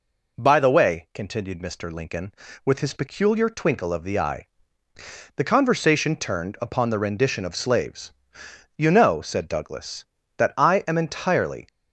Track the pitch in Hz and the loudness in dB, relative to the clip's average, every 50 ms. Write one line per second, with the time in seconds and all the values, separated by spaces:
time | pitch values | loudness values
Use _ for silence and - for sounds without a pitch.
0 | _ _ _ _ _ _ _ - 117 135 143 151 135 131 131 170 135 95 85 80 | _ _ _ _ _ _ _ 0 4 4 6 6 6 6 6 6 6 4 2 -2
1 | - _ _ - 110 95 - 113 98 92 95 85 90 87 - _ - 85 80 82 | -8 _ _ -10 -10 -6 -6 -6 -6 -6 -8 -8 -8 -10 -8 _ -10 -10 -8 -10
2 | 82 80 - 85 90 101 _ _ - - - - _ 139 135 - - 139 - - | -10 -8 -8 -8 -8 -10 _ _ -20 -20 -20 -6 _ -2 0 0 -2 -6 -4 -6
3 | 139 - - - 196 208 226 214 226 226 226 - - 175 131 - 92 87 87 85 | -8 -8 -2 0 2 2 2 2 0 -2 -2 -2 -2 -2 0 0 -2 -4 -4 -4
4 | 80 95 101 98 82 73 67 - - _ _ _ _ _ _ _ _ _ _ - | -4 -2 -2 -2 -2 -2 -4 -8 -12 _ _ _ _ _ _ _ _ _ _ -20
5 | - - - - - - _ - 135 - 208 269 285 247 208 - - 160 156 143 | -20 -18 -18 -20 -20 -14 _ -6 0 2 2 2 4 2 0 2 4 2 2 2
6 | - 151 160 - - - 101 87 85 95 110 - - - - 127 120 117 110 104 | 2 -2 -2 -4 -4 -4 -4 -4 -4 -6 -8 -8 -10 -4 -2 0 0 0 0 0
7 | 104 101 104 101 131 131 - - 95 87 - - - 127 123 104 76 58 - - | 0 -2 0 0 0 0 0 -4 -6 -6 -8 -6 -2 0 0 0 0 -4 -10 -16
8 | - - _ _ _ _ _ - - - - - _ _ _ - 151 156 175 226 | -20 -20 _ _ _ _ _ -20 -20 -20 -20 -20 _ _ _ 0 2 4 6 6
9 | 233 110 85 76 - - - 98 82 80 82 78 - - 67 64 - - - - | 6 4 2 0 -6 -4 -4 -4 -4 -2 -4 -4 -4 -6 -12 -12 -10 -12 -16 -16
10 | - _ _ _ _ _ _ - 120 - - - 143 160 185 202 - - 165 165 | -18 _ _ _ _ _ _ 0 0 0 2 4 4 4 4 2 0 0 -2 -2
11 | 165 156 - - - 185 180 135 95 73 67 58 - _ _ _ _ _ | -2 -2 -6 -6 -2 0 2 2 0 -2 -4 -10 -14 _ _ _ _ _